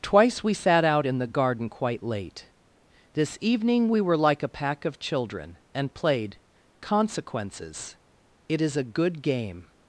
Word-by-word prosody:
Twice 215 +3 +5
we 215 -1 +2
sat 180 -4 +5
out 150 -2 +4
in 130 -1 -1
the 125 -1 -2
garden 125 -2 0
quite 120 -1 -4
late. 105 -6 -8 0.6
This 150 -2 -1
evening 235 +1 +3
we 220 -1 +4
were 175 -4 +3
like 150 -2 +3
a - - -1
pack 145 +1 -4
of 155 -3 -4
children, 115 - -5 0.2
and 140 0 -3
played 125 - -1 0.4
"consequences." 130 - -3 0.5
It 160 +1 0
is 150 -2 0
a 130 -5 -2
good 165 +5 0
game. 110 - -3
145 Hz, 160 wpm, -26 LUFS, 120-175 Hz, 0.6 s, Twice